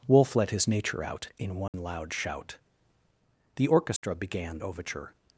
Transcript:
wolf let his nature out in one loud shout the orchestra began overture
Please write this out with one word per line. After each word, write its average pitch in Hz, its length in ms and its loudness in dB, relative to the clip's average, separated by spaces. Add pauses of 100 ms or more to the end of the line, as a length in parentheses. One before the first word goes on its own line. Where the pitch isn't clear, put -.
wolf 131 280 8
let 107 140 4
his 101 180 0
nature 107 360 -2
out - 340 -8
in 95 180 -6
one 95 220 -6
loud 85 360 -6
shout - 440 -6 (960)
the 131 120 2
orchestra - 480 2
began 85 460 -6
overture 85 520 -8 (240)